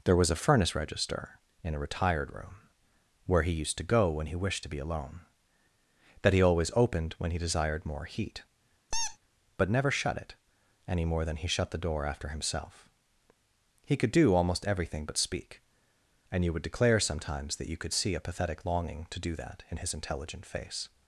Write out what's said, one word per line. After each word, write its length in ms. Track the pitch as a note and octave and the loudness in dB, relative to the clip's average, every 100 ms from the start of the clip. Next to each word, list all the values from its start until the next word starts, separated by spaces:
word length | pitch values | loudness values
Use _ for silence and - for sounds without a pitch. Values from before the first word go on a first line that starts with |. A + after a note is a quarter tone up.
There 120 | - | 6
was 160 | F2 E2+ | 6 6
a 40 | |
furnace 380 | E2+ - C#3 E2+ | 4 4 6 4
register 640 | D2+ D#2 - - - - - _ _ | 0 -4 -6 -4 -6 -8 -18 _ _
in 120 | F2 | -6
a 40 | D2 | -4
retired 520 | C#2+ - F#2 D#2+ C2+ | -4 0 2 2 -2
room, 240 | - - - _ _ _ _ _ _ - | -8 -16 -20 _ _ _ _ _ _ 2
where 160 | F2+ | 4
he 80 | E2 | 4
used 260 | D#2+ D2 - | 0 -2 -4
to 60 | |
go 260 | E2 A#2 F#2 | 2 4 4
when 160 | D#2 | 0
he 100 | D#2 | -4
wished 300 | F2 F#2+ - | -4 -4 -4
to 60 | - | -6
be 100 | C#2+ | -8
alone, 420 | D2 D#2+ C2+ F2 - _ _ _ _ _ _ _ _ - | -4 -6 -6 -14 -20 _ _ _ _ _ _ _ _ 2
that 100 | G2+ | 4
he 100 | F#2 | 8
always 300 | F2+ E2+ E2 | 6 6 2
opened 420 | A#2 A#2+ E2+ D#2+ - | 4 2 2 -4 -4
when 140 | E2+ | -4
he 60 | E2+ | -2
desired 480 | E2+ E2 D#2 D2+ | 0 0 0 -2
more 200 | D#2+ D2 | -6 -8
heat; 380 | F2+ - G#2+ - - _ _ _ _ A5+ A5+ - _ _ _ - | -8 -6 -6 -8 -20 _ _ _ _ 0 0 -8 _ _ _ -2
but 140 | F#2 | 2
never 200 | A#2+ C#3 | 2 2
shut 280 | - - - | 0 -2 -4
it, 160 | - - _ _ _ _ - | -10 -20 _ _ _ _ -2
any 200 | F2+ E2 | 0 2
more 180 | E2 | 0
than 140 | D#2+ D#2 | -2 -4
he 100 | F2+ | -2
shut 220 | - E2 | -2 -2
the 100 | F2 | -2
door 240 | E2+ D2+ | -2 -2
after 240 | D2 C#2+ D2 | -2 -4 -8
himself. 640 | D2+ - D2+ D2 - - _ _ _ _ _ _ _ _ _ - | -6 -4 -4 -8 -20 -20 _ _ _ _ _ _ _ _ _ -4
He 100 | C#3+ | 0
could 160 | A#2+ | 2
do 220 | E3 C#3 | 6 6
almost 340 | F2+ F2 F2 G2+ | 6 4 0 0
everything 380 | F#2 E2 D#2 D2+ | -2 -2 -6 -6
but 100 | - | -4
speak; 460 | - F#2 - - _ _ _ _ _ _ _ | -4 -6 -10 -20 _ _ _ _ _ _ _
and 140 | F#2 | 0
you 80 | F2 | 0
would 100 | E2 | 0
declare 380 | D#2+ - A#2+ G#2+ | -6 2 4 4
sometimes 560 | - D#2 - D2 D2 - | 2 -4 -4 -6 -6 -8
that 140 | - | -8
you 80 | D#2+ | -6
could 160 | - | -4
see 200 | - G#2+ | -2 -2
a 60 | D#2 | -4
pathetic 460 | - - F2 D#2 F#2 | -6 -4 -4 -4 -2
longing 400 | F2 E2 D2 D#2+ | -2 -4 -8 -10
to 120 | - | -6
do 160 | F2 D#2 | -6 -6
that 280 | B1 - - | -8 -14 -10
in 80 | E2 | -8
his 160 | F#2 | -6
intelligent 500 | E2 - C#2+ - - | -8 -6 -6 -8 -12
face. 460 | - - - - - _ | -10 -10 -8 -12 -12 _